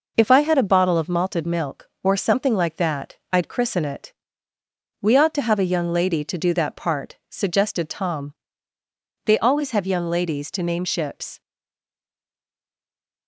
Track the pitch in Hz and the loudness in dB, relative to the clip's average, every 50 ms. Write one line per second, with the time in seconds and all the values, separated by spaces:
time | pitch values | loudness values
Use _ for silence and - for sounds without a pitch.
0 | _ _ _ - 220 - 254 277 294 302 320 285 220 185 196 185 185 185 175 165 | _ _ _ 0 4 6 4 4 4 4 2 2 2 2 2 2 4 4 2 0
1 | 156 175 175 170 180 190 - 175 151 170 170 170 151 139 - - - _ _ _ | 0 0 -2 -2 -2 -2 -2 -4 -4 -2 -2 -2 -4 -6 -8 -14 -20 _ _ _
2 | - 190 196 190 - - 214 254 - 269 226 190 175 165 _ - 175 160 151 139 | 0 0 0 0 2 0 0 2 2 0 0 2 0 -2 _ -2 -2 -2 -2 -4
3 | - _ - _ _ _ - 180 175 _ - - 247 240 - 180 151 143 139 - | -8 _ -16 _ _ _ 0 0 0 _ -2 -2 -2 0 0 -2 -2 -2 -6 -10
4 | - - _ _ _ _ _ _ _ _ _ _ _ _ _ _ _ _ _ _ | -14 -20 _ _ _ _ _ _ _ _ _ _ _ _ _ _ _ _ _ _
5 | - 208 240 277 302 320 - 294 233 226 208 196 190 175 180 175 170 170 170 170 | 2 4 4 6 4 4 2 -2 0 0 0 0 2 0 0 0 0 0 0 0
6 | 175 185 170 151 151 - - 165 165 175 165 165 156 143 - - - 175 156 143 | 0 0 0 -2 -2 -4 -6 0 0 0 2 0 -2 -2 -4 -4 -4 -2 -2 -2
7 | 131 - - _ _ _ - - - 180 - 196 208 - - - 165 - - - | -6 -10 -18 _ _ _ -6 -4 -4 0 0 0 0 0 -2 -4 -4 -6 -6 -6
8 | 196 180 165 147 139 147 - _ _ _ _ _ _ _ _ _ _ _ _ _ | -4 -4 -4 -4 -6 -8 -12 _ _ _ _ _ _ _ _ _ _ _ _ _
9 | _ _ _ _ _ - 214 - - 247 285 294 302 - - 214 170 190 185 175 | _ _ _ _ _ 0 2 2 4 2 2 0 -2 -2 -2 -2 0 0 -2 -2
10 | 175 170 170 175 180 170 175 143 147 - - - 175 170 170 175 180 - - 175 | 0 0 0 0 0 -2 -2 -4 -6 -6 -6 -4 -2 -2 -2 -2 -2 -4 -4 -4
11 | 156 139 - _ - - - _ _ _ _ _ _ _ _ _ _ _ _ _ | -4 -6 -6 _ -14 -14 -14 _ _ _ _ _ _ _ _ _ _ _ _ _
12 | _ _ _ _ _ _ _ _ _ _ _ _ _ _ _ _ _ _ _ _ | _ _ _ _ _ _ _ _ _ _ _ _ _ _ _ _ _ _ _ _
13 | _ _ _ _ _ | _ _ _ _ _